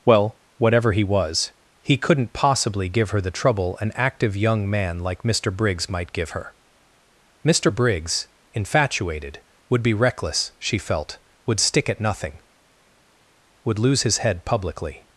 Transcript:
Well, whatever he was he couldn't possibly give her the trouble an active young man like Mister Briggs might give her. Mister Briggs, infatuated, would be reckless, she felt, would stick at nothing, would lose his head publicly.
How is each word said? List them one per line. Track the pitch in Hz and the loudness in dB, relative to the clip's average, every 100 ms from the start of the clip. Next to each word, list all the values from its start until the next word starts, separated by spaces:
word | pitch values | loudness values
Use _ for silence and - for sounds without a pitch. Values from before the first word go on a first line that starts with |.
Well, | - 110 104 - _ _ | 6 6 4 -6 _ _
whatever | 113 117 113 | 4 4 4
he | 104 | 2
was | 98 98 80 82 - _ _ _ | 2 0 0 -2 -6 _ _ _
he | - 135 | 0 0
couldn't | - 151 117 | 4 2 0
possibly | - 143 127 117 98 92 | 0 2 2 0 -2 -2
give | 113 104 | 0 0
her | 104 | 0
the | 92 | -2
trouble | - 139 104 90 95 | 0 2 2 -2 -2
an | 110 | -4
active | 113 131 - 113 98 | -2 -2 0 -2 0
young | 107 110 98 | 0 2 0
man | 104 92 87 | -2 -2 -4
like | 90 92 | -6 -4
Mister | 117 107 110 | -2 -2 -2
Briggs | 95 107 90 - | 0 -2 -2 -4
might | 90 87 | -6 -4
give | - 82 | -6 -6
her. | 92 - _ _ _ _ _ _ _ _ _ | -8 -12 _ _ _ _ _ _ _ _ _
Mister | 147 170 - | 0 2 2
Briggs, | 107 123 90 80 - - _ _ | 0 0 0 -4 -6 -6 _ _
infatuated, | 113 98 156 147 - 90 78 71 - _ _ _ | -8 0 0 0 -2 -4 -6 -10 -16 _ _ _
would | 123 | 0
be | 117 | 2
reckless, | 104 123 - 82 - - _ | 2 2 0 -6 -4 -6 _
she | - 104 | -4 -4
felt, | - 87 76 - _ _ - | -2 -4 -4 -14 _ _ -4
would | 107 | 0
stick | - - - | 2 2 0
at | 107 | -2
nothing, | 107 - 80 78 _ _ _ _ _ _ _ _ _ _ _ _ | -2 -2 -8 -12 _ _ _ _ _ _ _ _ _ _ _ _
would | 120 107 | -4 0
lose | 123 139 | 2 2
his | 120 - | 0 0
head | 113 87 | 0 -2
publicly. | - 113 90 - 80 - _ | -2 -2 -2 -8 -10 -10 _